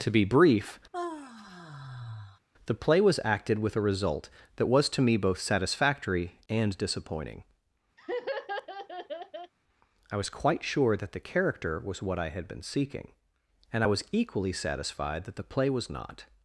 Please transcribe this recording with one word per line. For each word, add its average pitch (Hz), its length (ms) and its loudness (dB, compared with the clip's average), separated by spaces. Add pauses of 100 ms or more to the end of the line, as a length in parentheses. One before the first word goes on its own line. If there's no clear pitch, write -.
To - 80 -2
be 107 160 6
brief, 123 540 6 (1800)
the - 80 -2
play 156 260 4
was 196 280 6
acted 107 320 2
with 107 180 0
a 110 60 2
result 95 480 0 (260)
that 101 120 2
was 139 200 4
to - 140 0
me 117 160 6
both 95 200 2
satisfactory 95 1080 0
and 110 300 0
disappointing. 80 680 -6 (2750)
I 107 40 -4
was 101 140 -4
quite - 320 0
sure 120 340 4
that 95 160 -8
the - 140 -10
character 131 540 0
was 98 240 -8
what 90 160 -2
I 82 100 -2
had 87 160 -6
been - 160 -12
seeking, - 520 -4 (580)
and 113 120 2
I 107 40 4
was 104 260 2
equally 110 400 0
satisfied 73 720 -4
that - 120 -12
the - 140 -10
play 135 200 0
was 123 180 -4
not. - 380 -12 (180)